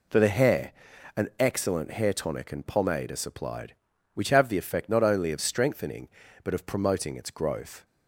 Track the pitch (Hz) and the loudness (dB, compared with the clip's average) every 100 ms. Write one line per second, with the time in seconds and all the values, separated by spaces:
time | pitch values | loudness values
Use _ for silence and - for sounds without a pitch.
0 | _ 113 107 98 127 80 65 _ - - | _ 4 4 6 4 4 -2 _ -20 -20
1 | - - 107 - 131 - - 85 - - | -8 -4 -4 0 0 0 -2 -2 -4 -2
2 | 107 95 - 67 - 71 - 107 95 78 | 0 0 -4 -6 -8 -10 -2 0 2 -2
3 | 64 65 - - 67 58 58 _ _ _ | -4 -8 -10 -8 -8 -8 -12 _ _ _
4 | _ - 104 139 127 95 - 90 - 113 | _ -6 4 4 4 -2 -2 -6 0 4
5 | 110 101 85 71 - - 135 113 80 58 | 4 4 0 -2 -4 0 -2 -2 -8 -8
6 | 62 - - - - 87 - 98 98 95 | -12 -20 -20 -10 -6 -6 -4 0 2 0
7 | 76 64 - - 78 58 - - _ _ | -2 -8 -12 -4 -4 -4 -8 -18 _ _